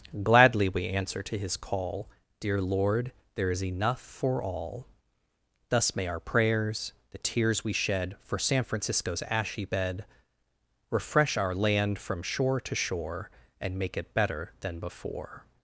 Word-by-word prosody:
Gladly 115 -2 +9
we 90 -1 -2
answer 95 +1 -2
to 100 +3 -5
His 95 -2 -2
call 95 -1 -5 0.3
''Dear 100 -2 -1
Lord, 100 +6 +1 0.2
there 95 -4 0
is 90 +1 -1
enough 100 +7 -1
for 130 -1 -2
all." 85 -3 -6 0.8
Thus - - +3
may 95 -2 -2
our 85 -1 -4
prayers, 110 -2 +1 0.2
the - - -13
tears 115 -2 +1
we 105 - -1
shed 95 -1 0
For - - -4
San 130 -3 +3
Francisco's 95 -5 -1
ashy 110 -2 -2
bed 95 +1 -3 0.8
Refresh 150 -1 +3
our 95 -2 0
land 105 0 +2
from 90 -2 -6
shore 130 +5 0
to - - -5
shore - - -3 0.3
And 95 0 -4
make 95 -2 -3
it - - -8
better - - 0
than 85 -3 -6
before. 90 - -9
100 Hz, 150 wpm, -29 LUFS, 95-110 Hz, 0.8 s, Gladly